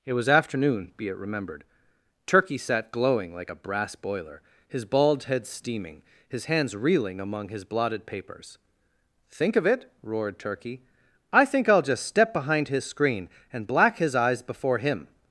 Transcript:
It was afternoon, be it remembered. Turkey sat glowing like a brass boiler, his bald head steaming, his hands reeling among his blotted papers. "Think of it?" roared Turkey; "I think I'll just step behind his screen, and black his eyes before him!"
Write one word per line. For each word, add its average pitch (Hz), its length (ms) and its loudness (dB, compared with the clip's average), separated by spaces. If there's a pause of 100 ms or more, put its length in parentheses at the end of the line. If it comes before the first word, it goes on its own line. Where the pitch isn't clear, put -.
It 131 80 -4
was 120 140 0
afternoon, 135 680 2
be 104 120 -6
it 95 80 -6
remembered. 98 460 -8 (640)
Turkey 185 320 4
sat 113 340 -2
glowing 117 440 0
like 90 160 -10
a 87 60 -10
brass 101 400 -6
boiler, 85 480 -8 (260)
his 120 160 -6
bald 143 400 4
head 127 220 -2
steaming, 92 560 -8 (260)
his 120 160 -8
hands 147 320 -2
reeling 107 440 0
among 104 280 -6
his 98 160 -10
blotted 110 420 -4
papers. - 520 -12 (720)
"Think 208 280 0
of 190 100 4
it?" - 260 2 (120)
roared 107 340 -4
Turkey; 117 460 -8 (500)
"I 262 140 8
think 269 200 0
I'll 202 140 6
just 131 240 -2
step 220 260 2
behind 151 380 -2
his 135 160 -2
screen, 113 420 -2 (240)
and 110 160 -8
black 185 300 2
his 151 180 0
eyes 123 280 2
before 127 340 -2
him!" 113 300 -4 (240)